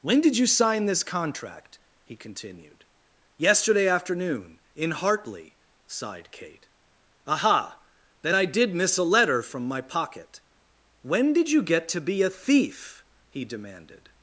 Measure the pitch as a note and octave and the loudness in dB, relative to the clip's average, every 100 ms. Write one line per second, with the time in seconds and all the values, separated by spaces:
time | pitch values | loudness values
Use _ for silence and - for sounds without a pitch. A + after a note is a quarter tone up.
0 | C#3 C4 D#4+ A3+ B3 - A3+ A3 G#3 F#3 | 4 4 4 4 2 4 2 2 0 -2
1 | - F3 D#3+ - G2+ D#2+ _ - _ _ | -2 -4 -4 -6 -12 -16 _ -20 _ _
2 | _ A2+ - G2 G#2 F2+ D#2 _ _ _ | _ -18 -14 -14 -14 -16 -20 _ _ _
3 | _ _ _ - E3 G#3 - G3+ F#3+ F3+ | _ _ _ -2 2 2 4 2 4 0
4 | - F3 F3+ B2 E2+ D#2+ _ D3+ D#3+ D#3 | -2 -4 -2 -4 -8 -20 _ -6 -4 -2
5 | F#3+ G#3 D#3+ F#2 D#2+ _ _ _ _ - | 0 -2 -4 -14 -18 _ _ _ _ -12
6 | A2+ F2+ E2 - E2 D2+ _ _ _ _ | -10 -12 -16 -18 -18 -20 _ _ _ _
7 | _ _ - D3+ G3+ E3+ - - _ _ | _ _ -4 0 4 2 0 -16 _ _
8 | _ _ D#3 F#3+ F#3 F#3 A#3+ F3 F#3 F#3 | _ _ 0 2 2 2 2 2 0 0
9 | E3+ G#3+ G#3 B2 A2 C3 B2 C3 B2+ E3+ | 4 4 4 2 -2 -8 -6 -6 -4 -4
10 | D3+ - D#2+ - _ _ _ _ _ _ | -4 -10 -20 -20 _ _ _ _ _ _
11 | B2+ F#3+ C#4+ D#4+ D#4+ D4+ G3 E3 E3 F3+ | -4 2 2 2 2 2 2 0 0 -6
12 | D3 G3 F#3+ F#3 - C#4 - - - - | -4 0 0 -2 2 4 2 -6 -18 -20
13 | _ _ _ C#3+ A#2 A2+ G#2 F2+ D2+ A#1+ | _ _ _ -12 -10 -10 -12 -18 -20 -20
14 | _ _ | _ _